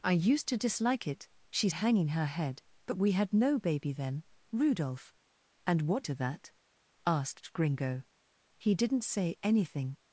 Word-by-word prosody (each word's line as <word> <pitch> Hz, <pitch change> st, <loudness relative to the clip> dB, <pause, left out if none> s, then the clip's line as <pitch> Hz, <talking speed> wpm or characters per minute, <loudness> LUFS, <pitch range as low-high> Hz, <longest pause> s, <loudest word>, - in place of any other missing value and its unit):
"'I 185 Hz, -, +4 dB
used 220 Hz, -, +4 dB
to 250 Hz, -, +1 dB
dislike 240 Hz, 0 st, +1 dB
it,' 140 Hz, -, -6 dB, 0.2 s
she 205 Hz, -, +3 dB
hanging 205 Hz, -2 st, +3 dB
her 160 Hz, +1 st, 0 dB
head, 145 Hz, -2 st, -4 dB, 0.2 s
'but -, -, -3 dB
we 200 Hz, +2 st, +4 dB
had 200 Hz, +1 st, +1 dB
no 265 Hz, +7 st, +5 dB
baby 150 Hz, -7 st, -1 dB
then, 135 Hz, +2 st, -5 dB, 0.3 s
Rudolph.'" 225 Hz, -, 0 dB, 0.5 s
"And 170 Hz, -3 st, +3 dB
what 190 Hz, -, 0 dB
to 145 Hz, -, -4 dB
that?" 130 Hz, +2 st, -5 dB, 0.5 s
asked 155 Hz, -6 st, -1 dB
Gringo. 135 Hz, -5 st, -1 dB, 0.5 s
"He 210 Hz, -2 st, +3 dB
didn't 235 Hz, +5 st, +1 dB
say 185 Hz, -6 st, -1 dB
anything. 155 Hz, -11 st, +1 dB
170 Hz, 155 wpm, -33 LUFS, 145-220 Hz, 0.5 s, no